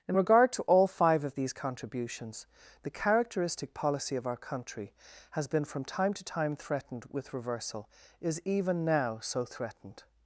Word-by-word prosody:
In 190 - +1
regard 225 +6 +8
to - - -1
all 185 +2 +8
five 165 -5 +4
of 140 -2 -5
these 130 -2 -3
contributions, 120 -4 -7 0.4
the - - -6
characteristic 205 - +1
policy 145 -2 -1
of 125 0 -4
our 120 0 -3
country 120 -6 -9 0.4
has 155 -2 -3
been 150 +2 0
from 145 -2 -6
time 190 +8 0
to 190 - -10
time 155 -4 -2
threatened 130 -5 -6
with 140 -1 -7
reversal 120 -4 -6 0.3
is 165 -1 -2
even 185 -4 0
now 135 -9 +2
so 125 +2 -2
threatened. - - -11
145 Hz, 165 wpm, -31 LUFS, 125-180 Hz, 0.4 s, regard